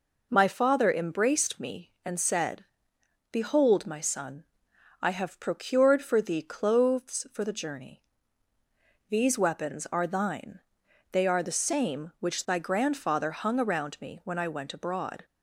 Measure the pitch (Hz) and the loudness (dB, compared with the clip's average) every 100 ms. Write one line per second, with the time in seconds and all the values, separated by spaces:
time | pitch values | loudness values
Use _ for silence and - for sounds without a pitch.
0 | _ _ _ 233 233 - 254 269 214 - | _ _ _ 4 4 2 2 4 2 2
1 | 170 175 226 302 - - 131 - 170 _ | -4 0 0 2 -2 -6 -10 -10 -16 _
2 | - 175 - 180 151 - _ _ _ _ | -8 -4 -2 0 -2 -6 _ _ _ _
3 | _ _ _ 226 220 302 269 185 - 156 | _ _ _ -6 2 4 6 4 2 -6
4 | - - 135 143 _ _ _ _ _ _ | -6 -6 -8 -12 _ _ _ _ _ _
5 | 175 185 185 - - 170 - 254 269 277 | -2 -2 -6 -4 -6 -6 0 6 6 6
6 | 277 226 208 160 - - 208 233 254 254 | 4 0 2 -4 -4 -2 2 4 4 2
7 | - - - - 208 208 160 139 135 - | -4 -10 -8 -6 -6 -6 -8 -10 -14 -20
8 | _ _ _ _ _ _ _ _ _ _ | _ _ _ _ _ _ _ _ _ _
9 | _ 208 254 254 180 160 151 151 - 175 | _ 0 2 2 0 0 -6 -8 -4 -2
10 | 175 190 202 147 - - _ _ _ _ | -2 0 -2 -4 -10 -20 _ _ _ _
11 | _ 185 185 180 170 - - 294 233 139 | _ 0 2 2 0 -2 0 0 0 -2
12 | 160 _ 175 - - 180 160 190 277 277 | -10 _ -4 -4 -2 -2 0 0 2 0
13 | 175 151 151 160 214 247 220 165 147 - | 0 0 -2 -2 -2 0 0 -2 -4 -10
14 | 139 160 - 175 170 151 143 170 175 185 | -14 -12 -6 -4 -4 -6 -10 -8 -4 -4
15 | 160 - - _ | -6 -10 -20 _